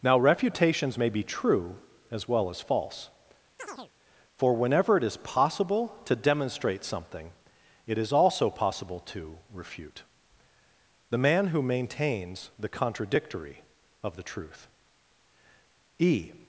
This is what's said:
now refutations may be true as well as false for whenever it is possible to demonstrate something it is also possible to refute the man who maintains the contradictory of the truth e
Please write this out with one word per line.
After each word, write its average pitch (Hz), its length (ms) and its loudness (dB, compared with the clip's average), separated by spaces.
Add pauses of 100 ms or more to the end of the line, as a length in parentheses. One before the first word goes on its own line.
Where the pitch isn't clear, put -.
now 131 140 6
refutations 151 800 4
may 120 120 2
be 107 140 0
true 95 540 0 (340)
as 113 180 -8
well 110 200 2
as 87 120 -10
false - 500 -4 (1300)
for 127 180 4
whenever 147 420 2
it 143 60 2
is 104 140 -2
possible 190 880 0
to 131 100 0
demonstrate 120 720 0
something 82 480 -10 (520)
it 110 120 -2
is 110 160 -2
also 156 360 4
possible 92 520 -4
to 80 380 -12 (140)
refute 85 500 -14 (1040)
the 123 140 2
man 175 240 4
who 156 160 0
maintains 123 920 -2
the 107 120 -6
contradictory 104 920 -4 (420)
of 95 100 -6
the 90 80 -14
truth - 460 -12 (1300)
e 143 380 2 (140)